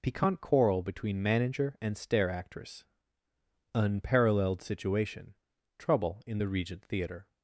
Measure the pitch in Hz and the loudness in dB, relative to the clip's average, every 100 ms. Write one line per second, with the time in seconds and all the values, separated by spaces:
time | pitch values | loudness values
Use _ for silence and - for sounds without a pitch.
0 | 131 - 190 185 - 139 113 92 92 - | -4 0 0 0 0 4 4 2 -2 -6
1 | 107 98 101 113 123 131 139 - 110 104 | -4 -2 2 2 0 -2 -4 -4 -6 -6
2 | - 113 92 90 87 - - - _ _ | 0 2 2 -2 -8 -14 -14 -20 _ _
3 | _ _ _ _ _ _ _ 117 104 101 | _ _ _ _ _ _ _ 0 0 0
4 | - 127 113 104 95 92 - 101 98 101 | 2 4 6 4 2 -2 -4 -4 0 0
5 | 107 - 95 _ _ _ _ _ - 139 | 0 -6 -16 _ _ _ _ _ 0 2
6 | 85 95 - 104 101 95 87 87 _ 101 | 2 -4 -6 -2 0 -2 -2 -10 _ -4
7 | 87 87 - _ | -4 -8 -16 _